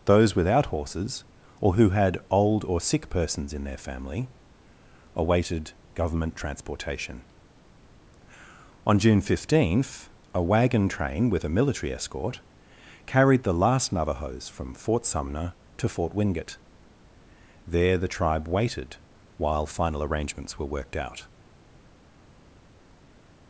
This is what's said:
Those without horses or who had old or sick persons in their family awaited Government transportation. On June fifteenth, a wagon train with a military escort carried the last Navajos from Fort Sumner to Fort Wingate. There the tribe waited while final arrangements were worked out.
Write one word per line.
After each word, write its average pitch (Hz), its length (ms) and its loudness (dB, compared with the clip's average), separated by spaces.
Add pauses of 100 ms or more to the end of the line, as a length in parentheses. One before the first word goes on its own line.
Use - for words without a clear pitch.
Those 104 300 6
without 104 320 2
horses 80 580 -6 (340)
or 101 140 2
who 104 180 6
had 95 260 2 (140)
old 104 340 2
or 87 160 -2
sick - 280 -4
persons 76 440 -2
in 71 100 -6
their 67 160 -10
family 69 500 -8 (880)
awaited 85 580 0 (200)
Government 82 440 -2
transportation. 71 880 -8 (1600)
On 107 100 6
June 107 220 6
fifteenth, 101 880 0 (260)
a 92 80 0
wagon 104 460 4
train 85 420 -2
with 90 140 0
a 78 60 -4
military 92 440 0
escort 73 460 -8 (680)
carried 131 380 6
the 98 100 2
last 113 380 2
Navajos 71 560 -4
from 65 260 -12
Fort 113 320 -2
Sumner 76 480 -4 (220)
to - 140 -4
Fort 85 240 -4
Wingate. 95 440 -2 (1120)
There 87 300 2
the 90 100 -2
tribe 80 400 -2
waited 87 480 -2 (400)
while 76 300 -2
final 78 360 -2
arrangements 73 560 -6
were 71 160 -6
worked 69 220 -8
out. 69 320 -8 (2250)